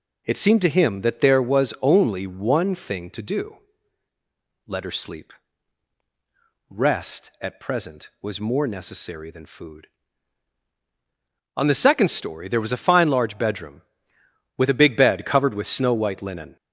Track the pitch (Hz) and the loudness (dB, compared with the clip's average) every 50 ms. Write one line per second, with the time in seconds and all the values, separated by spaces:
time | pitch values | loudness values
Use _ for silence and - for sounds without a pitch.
0 | _ _ _ _ _ - 117 - - 202 226 214 180 165 135 180 170 113 98 98 | _ _ _ _ _ -4 -4 0 4 4 4 4 4 2 4 4 2 2 0 0
1 | 95 117 113 - - 135 135 135 123 120 135 139 139 123 - - - 135 165 202 | -2 -2 0 4 4 4 4 4 2 2 2 0 0 0 -4 -2 2 4 4 4
2 | 180 117 98 92 98 95 92 92 101 113 135 160 180 196 185 - - - 101 90 | 4 2 0 -4 -6 -8 -8 -4 0 2 2 2 2 0 -4 -6 -6 -6 -6 -6
3 | 87 87 - - 107 107 202 208 120 - - _ _ _ _ _ _ _ _ _ | -6 -10 -12 -12 -8 -6 -6 -6 -6 -8 -14 _ _ _ _ _ _ _ _ _
4 | _ _ _ _ _ _ _ _ _ _ _ _ _ - 98 92 90 92 - - | _ _ _ _ _ _ _ _ _ _ _ _ _ -6 -6 -6 -6 -6 -8 -8
5 | - - 87 78 - _ - _ _ _ _ _ _ _ _ _ _ _ _ _ | -8 -8 -12 -14 -14 _ -20 _ _ _ _ _ _ _ _ _ _ _ _ _
6 | _ _ _ _ _ _ _ _ _ _ _ _ _ _ 98 101 123 147 123 90 | _ _ _ _ _ _ _ _ _ _ _ _ _ _ -4 0 0 0 0 0
7 | - - - - - - _ _ - 95 - _ - - 131 117 - 87 78 76 | -6 -10 -12 -14 -14 -18 _ _ -10 -10 -10 _ -8 -6 -6 -6 -6 -8 -14 -18
8 | - - _ _ - 104 101 104 107 110 123 143 147 123 101 92 92 - - - | -20 -20 _ _ -10 -8 -6 -6 -4 -2 -2 -2 -2 -2 -4 -8 -8 -10 -10 -10
9 | - - 85 78 80 82 82 85 80 - - - 87 80 78 76 - _ _ _ | -10 -10 -10 -12 -12 -14 -14 -16 -18 -18 -18 -16 -16 -16 -16 -18 -20 _ _ _
10 | _ _ _ _ _ _ _ _ _ _ _ _ _ _ _ _ _ _ _ _ | _ _ _ _ _ _ _ _ _ _ _ _ _ _ _ _ _ _ _ _
11 | _ _ _ _ _ _ _ _ _ _ _ 131 139 147 139 - - 269 302 - | _ _ _ _ _ _ _ _ _ _ _ -2 0 0 0 4 4 4 6 6
12 | 220 - - - - 87 80 80 87 98 113 117 107 107 92 - - - 175 180 | 2 0 0 -4 -8 -10 -10 -10 -6 -2 -2 -2 0 -2 -6 0 2 4 4 4
13 | 170 156 139 127 120 107 - - 117 110 104 - 85 73 69 87 _ _ _ _ | 4 4 2 0 0 -2 -2 -2 -2 -2 -2 -4 -12 -16 -18 -20 _ _ _ _
14 | _ _ _ _ _ _ _ _ _ _ _ - 131 131 131 117 147 143 120 135 | _ _ _ _ _ _ _ _ _ _ _ 0 2 2 4 4 4 4 6 6
15 | 135 117 98 90 - - - 135 135 135 107 101 98 - - - 131 123 120 110 | 4 4 4 0 -4 2 2 2 2 2 -2 -2 -4 -4 -2 0 2 2 2 2
16 | 107 104 98 - 101 98 92 87 78 73 67 _ _ _ | 0 -2 -2 -4 -8 -8 -8 -10 -12 -16 -18 _ _ _